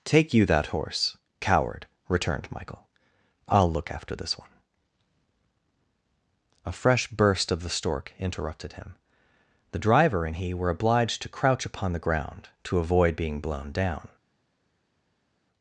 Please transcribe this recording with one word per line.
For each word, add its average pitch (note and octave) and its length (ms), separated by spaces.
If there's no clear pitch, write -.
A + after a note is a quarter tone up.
"Take D#3+ 280
you A2 120
that D2+ 220
horse, - 500
coward," D2 480
returned - 440
Michael, - 360
"I'll F#2+ 240
look D#2 200
after - 240
this - 220
one." - 120
A F#2+ 60
fresh B2+ 360
burst G#2 440
of F2 120
the F2 60
stork - 500
interrupted D#2+ 540
him. - 220
The F#2+ 80
driver A2+ 460
and D#2+ 100
he F2+ 180
were F2+ 160
obliged A2+ 540
to - 60
crouch - 360
upon F#2 280
the E2+ 60
ground D#2+ 500
to F#2+ 120
avoid E2+ 400
being D#2 240
blown C#2+ 320
down. F#2 380